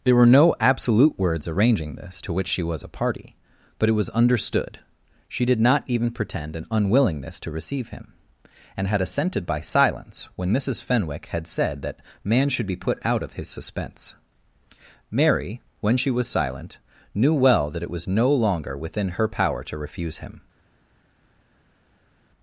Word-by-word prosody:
There 125 -1 +5
were 120 0 +7
no 140 +7 +7
absolute 125 +2 +4
words 85 -5 -1
arranging 90 -3 +1
this 90 +6 -8
to 95 - -6
which 95 +2 -2
she 95 - 0
was 85 -3 -3
a - - -10
party, - - -5 0.4
but 110 - +2
it 110 - +2
was 105 - +1
understood. 120 0 +1 0.5
She 125 - -2
did 125 -2 +2
not 130 +5 +4
even 120 -1 0
pretend 85 -9 -6
an 80 - -8
unwillingness 105 - +1
to - - -8
receive 120 - -3
him, - - -14 0.6
and 95 - -2
had 100 -1 0
assented 145 - 0
by 75 -3 -3
silence - - +1
when 90 +1 -2
Missus 135 0 +2
Fenwick 100 -13 -2
had 85 0 -6
said - - -1
that - - -7 0.3
man 125 +7 +2
should 125 -7 0
be 95 - -2
put - - -4
out - - 0
of - - -11
his - - -4
suspense. - - -6 1.0
Mary, 110 +6 +1 0.2
when 110 +3 +2
she 130 +2 +1
was 125 -1 +3
silent, 65 +1 -1 0.4
knew 130 +10 +3
well 130 - +4
that 85 +3 -7
it 85 - -6
was 85 -2 -3
no 110 +8 +2
longer 100 - 0
within 90 +6 -4
her 110 +5 -1
power 110 - -1
to 75 - -8
refuse 80 +2 -5
him. - - -14
105 Hz, 170 wpm, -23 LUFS, 85-125 Hz, 1.0 s, were